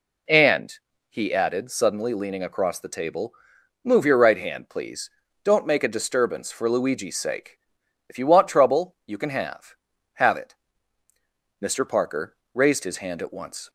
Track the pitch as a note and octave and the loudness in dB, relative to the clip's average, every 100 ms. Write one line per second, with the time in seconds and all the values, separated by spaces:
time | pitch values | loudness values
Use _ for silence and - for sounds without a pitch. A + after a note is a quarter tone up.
0 | _ _ - D#3 C#3 D#2 - - _ _ | _ _ 2 6 6 4 -4 -20 _ _
1 | _ - G2 F#2 E2+ F2 B2 - A2+ G#2 | _ -6 -2 0 -2 -4 -8 -2 0 0
2 | A#2 G#2+ G2+ F#2+ F2+ - F#2 - - - | -6 -4 -6 -6 -8 -4 -4 -4 -12 -8
3 | E2 D#2 A2+ _ _ _ _ _ B3 A#3+ | -8 -6 -10 _ _ _ _ _ 0 2
4 | D3 B2+ A2+ G2 F2 C#2 B1 F2+ A#1 B1 | 4 6 6 4 -4 -10 -10 -10 -10 -12
5 | - _ _ _ G3+ G#3 D#3 D3 B2+ G#2+ | -16 _ _ _ 0 0 2 -2 -2 -4
6 | - C3 A#2 D2+ A#1+ - A#2 B2 C3 A#2+ | -4 -2 -2 -4 -12 -6 -2 0 -2 -4
7 | F#2+ - D2+ A1 - _ _ _ _ _ | -8 -8 -6 -8 -12 _ _ _ _ _
8 | _ - C3 F3 - D#3+ B2+ C#3+ F3+ _ | _ -6 6 6 6 4 4 4 -2 _
9 | - G#2 D3 C3+ D#2+ - - _ _ _ | -14 -8 -6 -4 -6 -10 -20 _ _ _
10 | _ - B2+ E2 - _ _ _ _ _ | _ 2 2 2 -10 _ _ _ _ _
11 | _ _ _ _ _ _ G2 - C3 A2 | _ _ _ _ _ _ -6 -4 0 0
12 | F2 D2 F#2+ _ _ A#2 C#3+ C3+ F#2 E2+ | 0 -6 -8 _ _ 2 2 2 -4 -8
13 | F#2 E2+ F2+ F2+ D#2 - - | -10 -8 -10 -10 -14 -16 -18